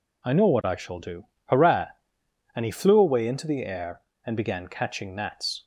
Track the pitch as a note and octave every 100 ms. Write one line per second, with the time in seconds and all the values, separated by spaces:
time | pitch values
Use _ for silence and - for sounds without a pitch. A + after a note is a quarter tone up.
0 | _ _ B2 D3 G#3+ B2 G2 F2 - F2+
1 | F2+ F2 - _ _ C3 E3 A2 E2 -
2 | _ _ _ _ _ - A2+ - F#3 G#3+
3 | F#3 B2+ A2+ C3+ D#3 C#3 G2 F#2 F2 F2
4 | _ _ - A2+ A2 F#2 F2+ - A#2+ -
5 | G2 F#2+ G2+ - - -